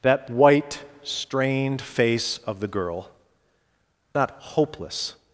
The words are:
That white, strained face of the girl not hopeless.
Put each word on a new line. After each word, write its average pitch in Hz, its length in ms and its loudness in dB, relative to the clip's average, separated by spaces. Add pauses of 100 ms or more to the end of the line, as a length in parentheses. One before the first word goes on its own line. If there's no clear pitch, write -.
That 131 280 2
white, 143 500 4 (240)
strained 135 760 -2
face 117 640 0
of 101 140 -6
the 104 80 -4
girl 92 420 -6 (1040)
not 135 240 0
hopeless. - 800 -4 (180)